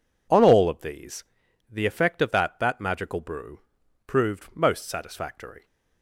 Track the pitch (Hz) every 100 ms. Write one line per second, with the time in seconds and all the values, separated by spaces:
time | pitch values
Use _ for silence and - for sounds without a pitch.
0 | _ _ _ 185 220 110 87 78 78 71
1 | - - _ _ _ _ _ 110 104 -
2 | 170 - 131 101 87 _ 120 - 98 92
3 | 92 90 80 76 58 73 _ _ _ _
4 | - 135 110 98 - - 160 104 - 85
5 | - - 80 - - - _ _ _ _